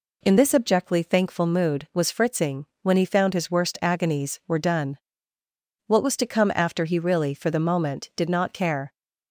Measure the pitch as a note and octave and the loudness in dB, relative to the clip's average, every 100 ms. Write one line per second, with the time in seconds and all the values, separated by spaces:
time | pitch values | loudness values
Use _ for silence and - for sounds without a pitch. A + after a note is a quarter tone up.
0 | _ _ G3+ G3 C#4 C#4+ A#3 F3+ - F3 | _ _ 4 6 6 2 2 0 2 -2
1 | E3 F#3 F#3 - E3+ F3 E3+ C#3+ D#3 F3 | 0 0 0 -2 0 2 0 -2 -4 -4
2 | E3 - B3 - D3+ C3+ D3 _ F#3+ F#3 | -2 0 -2 0 -4 -4 -12 _ 0 2
3 | F#3 G3+ F#3+ F#3 - F3 F3 - F3 F3 | 2 2 2 0 -2 -2 -2 -2 -2 0
4 | E3 D3 C#3 - - E3 F3 E3 C#3 C#3 | -2 -2 -4 -8 -4 -2 0 -2 -4 -8
5 | _ _ _ _ _ _ _ _ _ G#3+ | _ _ _ _ _ _ _ _ _ 2
6 | C4+ - A#3+ A3 G3+ - E3+ - D#3+ E3+ | 2 -2 -2 2 2 2 -2 -2 -2 -2
7 | E3+ F3 D3 C#3+ E3 D#3 E3 F3 D3+ C#3 | 0 0 0 -2 -2 0 0 0 -2 -6
8 | - - E3+ F3+ F3+ - F3 C#3+ C#3 _ | -10 -6 -2 -2 -4 -4 -4 -4 -8 _
9 | _ _ _ | _ _ _